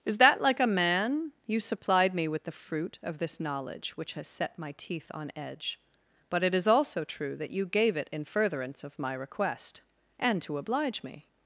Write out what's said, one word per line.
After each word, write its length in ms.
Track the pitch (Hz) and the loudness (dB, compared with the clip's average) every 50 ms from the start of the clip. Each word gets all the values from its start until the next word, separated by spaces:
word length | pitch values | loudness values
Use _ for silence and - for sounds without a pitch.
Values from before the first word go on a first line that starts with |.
| _ | _
Is 140 | 226 214 | -2 6
that 240 | 214 254 269 - - | 8 8 8 8 6
like 180 | - 262 254 262 | 4 2 4 4
a 80 | 262 | 4
man? 640 | 233 202 185 175 175 175 185 208 240 277 302 330 302 - _ _ | 4 4 4 4 4 4 2 2 2 0 -2 -2 -4 -8 _ _
You 140 | - 214 226 | -2 -2 -2
supplied 560 | - - 220 - - - 190 185 185 190 185 | 0 -2 -4 -4 2 4 6 6 6 6 4
me 120 | 180 160 | 0 0
with 180 | 156 151 156 _ | 0 -2 -2 _
the 60 | 170 | -6
fruit 460 | - - - - 165 151 165 - - - - | -12 -12 -8 -4 -2 -2 -2 -4 -6 -8 -8
of 160 | - 160 151 | -8 -4 -4
this 200 | 170 160 - - | -4 -4 -4 -4
knowledge 520 | 165 151 143 139 135 - - - - - - | -4 -2 -2 -4 -4 -6 -10 -8 -10 -10 -8
which 180 | - 160 - - | -8 -10 -8 -8
has 140 | - 151 | -10 -10
set 300 | - - - 170 - - | -10 -4 -4 -4 -4 -4
my 160 | - 160 147 147 | -10 -10 -10 -10
teeth 360 | - - - 180 160 - - - | -12 -8 -8 -8 -8 -8 -10 -10
on 180 | 156 151 143 - | -10 -10 -10 -10
edge, 440 | 151 147 131 135 151 - - - _ _ _ _ _ _ _ _ _ _ _ | -10 -10 -10 -10 -8 -8 -8 -8 _ _ _ _ _ _ _ _ _ _ _
but 140 | 180 175 180 | 0 2 2
it 120 | 185 180 | 2 2
is 120 | 185 180 | 2 4
also 360 | 214 220 269 294 - - 180 151 | 6 4 4 4 2 -4 -6 -6
true 320 | - - - 151 139 139 | -6 -8 -6 -6 -6 -4
that 160 | 143 151 - | -6 -8 -6
you 140 | - 190 196 | -4 -4 -4
gave 300 | 180 - 208 226 233 180 | 0 0 2 2 2 2
it 140 | 151 135 - | 0 -4 -4
in 140 | - 151 151 | -6 -8 -8
furtherance 580 | - - 208 220 196 170 135 127 127 139 - - | -4 0 0 2 2 0 -2 -6 -6 -8 -12 -14
of 140 | 143 - | -12 -8
my 160 | - 143 131 131 | -6 -4 -4 -4
request 680 | 131 131 - - - 202 170 120 - - - - - _ _ _ _ _ _ _ - | -6 -8 -8 -4 -2 -2 -2 -2 -4 -10 -12 -12 -14 _ _ _ _ _ _ _ -2
and 220 | - 247 214 175 | 0 2 2 0
to 160 | - - 147 | 0 -2 -4
oblige 460 | 143 143 208 233 285 302 269 - - - | -4 -2 -2 -2 0 0 -2 -4 -6 -10
me. 220 | - - 147 _ _ _ _ _ | -10 -14 -16 _ _ _ _ _